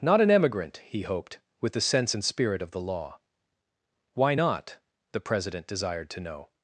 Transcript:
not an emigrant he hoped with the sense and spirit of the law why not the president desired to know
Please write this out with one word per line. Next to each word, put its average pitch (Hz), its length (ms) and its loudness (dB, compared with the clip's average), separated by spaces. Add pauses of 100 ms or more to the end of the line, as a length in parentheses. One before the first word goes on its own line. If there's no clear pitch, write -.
not 180 160 6
an 208 120 6
emigrant 113 520 2
he 104 200 -6
hoped 90 340 -6 (220)
with 117 160 -2
the 117 80 -2
sense 123 340 2
and 104 100 -4
spirit 101 380 0
of 90 100 -8
the 92 100 -6
law 90 380 -6 (920)
why 139 220 2
not 139 440 0 (360)
the 107 80 -2
president 90 480 -4
desired 87 420 -6
to 92 100 -10
know 80 280 -10 (140)